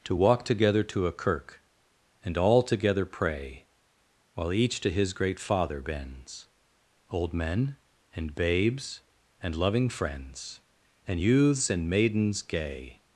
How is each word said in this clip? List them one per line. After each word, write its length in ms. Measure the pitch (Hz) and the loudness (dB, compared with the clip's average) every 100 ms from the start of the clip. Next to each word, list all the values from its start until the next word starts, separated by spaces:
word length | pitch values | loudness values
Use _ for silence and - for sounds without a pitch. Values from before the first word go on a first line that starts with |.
To 100 | - | -2
walk 320 | 90 98 120 | 4 6 4
together 380 | - 107 107 107 | 2 2 4 4
to 220 | 104 101 87 | 0 0 -2
a 40 | |
kirk, 500 | - - 78 - - _ _ _ _ _ _ | 0 -2 -2 -6 -20 _ _ _ _ _ _
And 140 | 92 85 | -6 2
all 260 | 92 123 | 6 4
together 420 | 123 110 101 98 | 4 0 2 0
pray, 600 | 92 - 87 73 67 65 _ _ _ _ _ _ _ | -2 -2 -2 -2 -10 -14 _ _ _ _ _ _ _
While 180 | - 85 | -6 -2
each 280 | 98 120 - | 0 0 0
to 100 | 104 | -2
his 220 | 90 95 | 0 0
great 260 | 95 95 90 | 0 -2 -2
Father 420 | - 98 80 73 | 0 0 0 -4
bends, 680 | 69 73 67 65 - - - _ _ _ _ _ _ | -6 -8 -8 -14 -16 -18 -20 _ _ _ _ _ _
Old 220 | 90 85 | -4 -2
men, 440 | 85 80 95 139 139 _ _ _ | -2 -2 -2 -2 -6 _ _ _
and 200 | - 80 | -8 -8
babes, 640 | 73 85 87 107 135 - - _ _ _ _ | -2 0 2 2 -2 -12 -16 _ _ _ _
and 140 | 90 | -6
loving 340 | 80 92 113 127 | 0 0 2 -2
friends, 720 | - 80 69 67 67 - - _ _ _ _ - | -2 -4 -6 -12 -14 -16 -18 _ _ _ _ -6
And 120 | 87 | 0
youths 540 | 98 131 143 139 - | 4 4 4 2 0
and 180 | 92 82 | 0 2
maidens 540 | 95 113 107 107 101 | 2 2 2 0 -2
gay! 580 | - 85 76 65 65 - _ | -4 -4 -4 -8 -14 -18 _